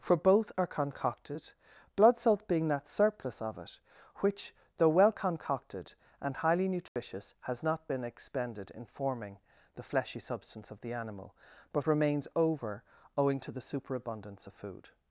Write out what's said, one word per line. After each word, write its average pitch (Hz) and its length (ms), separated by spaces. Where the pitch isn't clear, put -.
For - 140
both 196 420
are 185 80
concocted 143 880
blood; 233 220
salt 214 300
being 160 220
that 143 180
surplus 208 520
of 107 200
it, - 200
which, - 400
though 165 120
well 185 220
concocted 143 800
and 139 180
highly 175 300
nutritious, 170 760
has 123 200
not 160 260
been 127 200
expended 120 680
in 151 140
forming 117 560
the - 80
fleshy - 380
substance - 500
of 104 100
the 120 120
animal, 104 420
but 143 120
remains 151 520
over 143 480
owing 139 240
to - 100
the 123 100
superabundance 110 840
of - 80
food. 101 380